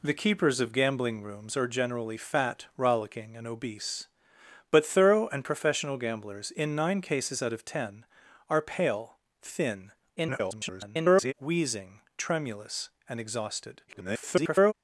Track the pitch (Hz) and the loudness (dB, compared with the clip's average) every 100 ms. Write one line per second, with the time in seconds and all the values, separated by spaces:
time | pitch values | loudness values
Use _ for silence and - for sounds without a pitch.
0 | 143 147 214 208 156 127 117 131 135 135 | 0 2 2 4 2 4 0 2 2 2
1 | 120 110 104 101 107 139 123 120 123 120 | -2 -4 -10 -12 -6 -2 -2 0 -2 -2
2 | 113 113 - 147 127 117 - - 127 117 | -6 -8 -2 0 0 -4 -16 0 2 2
3 | 107 117 110 113 117 113 117 104 - - | 0 -10 -12 -12 -10 -8 -8 -8 -8 -8
4 | - _ _ _ - - _ 156 151 196 | -12 _ _ _ -20 -20 _ 6 6 6
5 | 190 214 226 139 - 151 156 139 147 135 | 8 6 2 -4 -4 0 2 0 -2 -2
6 | 117 110 104 101 104 - 151 147 160 196 | -4 -4 -8 -10 -10 -4 -2 0 0 -2
7 | 180 139 - 127 120 113 - 156 113 104 | 0 -2 -2 -4 -4 -4 -6 -6 -6 -10
8 | - _ - - _ 156 156 - 160 104 | -20 _ -20 -20 _ 0 0 0 2 0
9 | 117 _ _ _ - - 139 101 98 _ | -6 _ _ _ -12 -2 -2 -2 -12 _
10 | _ - 160 - 95 104 104 92 101 151 | _ -6 -4 -2 -4 -4 -8 -10 -6 2
11 | 165 190 185 - 135 170 143 107 92 104 | 6 6 6 -4 -2 0 0 -2 -8 -20
12 | _ - - 165 139 104 107 - - _ | _ -10 -2 -2 -2 -8 -8 -10 -10 _
13 | - 120 110 117 107 - 113 123 _ - | -10 -8 -6 -4 -4 -8 -10 -18 _ -14
14 | 92 107 - 175 160 160 208 - | -6 -6 -6 -6 -2 2 2 2